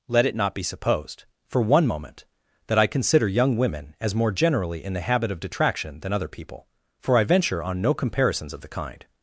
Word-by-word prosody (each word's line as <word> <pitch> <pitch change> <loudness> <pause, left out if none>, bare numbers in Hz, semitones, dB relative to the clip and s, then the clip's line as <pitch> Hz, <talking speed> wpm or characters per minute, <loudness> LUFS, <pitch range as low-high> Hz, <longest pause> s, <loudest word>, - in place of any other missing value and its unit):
Let 120 +1 +4
it 135 - 0
not 100 -3 -1
be 95 - -5
supposed, 85 - -3 0.2
for 125 - +1
one 145 +8 +5
moment, 75 - -5 0.4
that 110 -1 +2
I 110 - +7
consider 135 -1 +3
young 120 +5 +2
women 75 - -2
as 110 -2 -2
more 115 -1 +2
generally 95 - 0
in 95 - -6
the 90 - -3
habit 115 +3 0
of 95 - -6
detraction 80 -2 -2
than 95 +4 -5
other 100 -3 -1
people; - - -15 0.3
for 125 - +3
I 110 - +6
venture 175 - +2
on 90 0 -4
no 125 +9 +3
comparisons 125 - -1
of - - -11
the - - -14
kind. - - -9
110 Hz, 215 wpm, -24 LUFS, 90-125 Hz, 0.4 s, I